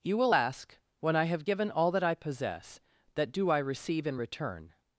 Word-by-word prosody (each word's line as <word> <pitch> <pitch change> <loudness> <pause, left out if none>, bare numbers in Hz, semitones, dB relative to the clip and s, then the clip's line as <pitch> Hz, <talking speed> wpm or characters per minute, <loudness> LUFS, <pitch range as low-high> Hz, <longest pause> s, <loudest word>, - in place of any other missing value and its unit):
You 195 +5 0
will 250 -1 +6
ask, 130 - +2 0.2
'When 160 +1 +2
I 160 0 +5
have 165 -2 -2
given 210 +4 0
all 165 0 +3
that 195 0 +1
I 170 -1 +3
possess, 145 -5 -7 0.4
that 150 -1 0
do 195 -2 0
I 150 -2 +5
receive 145 +4 -3
in 140 -5 -3
return?' 85 -8 -7
160 Hz, 205 wpm, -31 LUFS, 145-185 Hz, 0.4 s, will